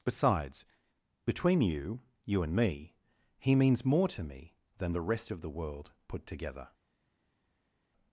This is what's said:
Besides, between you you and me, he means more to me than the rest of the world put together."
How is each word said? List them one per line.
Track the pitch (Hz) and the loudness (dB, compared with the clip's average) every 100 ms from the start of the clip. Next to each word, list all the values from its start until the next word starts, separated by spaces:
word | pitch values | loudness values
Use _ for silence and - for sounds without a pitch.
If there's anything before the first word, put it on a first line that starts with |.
Besides, | - - 131 90 69 - - _ _ _ _ _ | -2 2 4 2 -2 -10 -12 _ _ _ _ _
between | - - 175 180 | -4 2 2 4
you | 101 76 73 120 _ _ | 4 2 -4 -8 _ _
you | - 98 | -2 0
and | 78 | 2
me, | 92 113 73 78 _ _ _ _ _ | 2 2 0 -12 _ _ _ _ _
he | 135 135 | 2 4
means | 135 120 | 4 4
more | 127 151 190 | 2 2 2
to | - | -2
me | 78 67 82 _ _ _ | -10 -12 -18 _ _ _
than | 87 | -2
the | 85 | -2
rest | 82 110 - | -2 -4 -4
of | 90 | -8
the | 80 | -8
world | 76 78 71 - _ - | -6 -8 -8 -14 _ -10
put | 85 - | -10 -8
together." | 76 76 65 65 _ _ _ _ _ _ _ _ _ _ _ _ _ _ | -8 -8 -10 -18 _ _ _ _ _ _ _ _ _ _ _ _ _ _